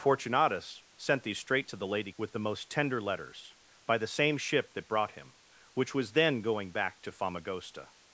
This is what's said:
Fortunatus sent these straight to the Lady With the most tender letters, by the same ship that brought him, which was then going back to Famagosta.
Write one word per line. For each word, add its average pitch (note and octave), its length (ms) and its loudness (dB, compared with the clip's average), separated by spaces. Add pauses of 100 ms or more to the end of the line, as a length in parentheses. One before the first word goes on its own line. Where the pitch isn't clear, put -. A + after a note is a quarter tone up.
Fortunatus C3 800 2 (160)
sent C#3 240 2
these G#2 160 -4
straight C3+ 300 0
to - 80 -10
the G2+ 100 -4
Lady G2+ 300 -2
With A2 160 -4
the A#2 60 -4
most G#2+ 320 -4
tender C3+ 320 0
letters, F#2 540 -6 (280)
by A#2 140 4
the G#2+ 80 0
same D3 320 2
ship - 360 0
that F#2+ 140 -6
brought G#2+ 240 0
him, - 220 -18 (400)
which B2+ 220 0
was A#2+ 160 0
then D3+ 300 4
going G#2 280 -2
back F#2+ 320 -4
to - 80 -8
Famagosta. F2+ 800 -6 (260)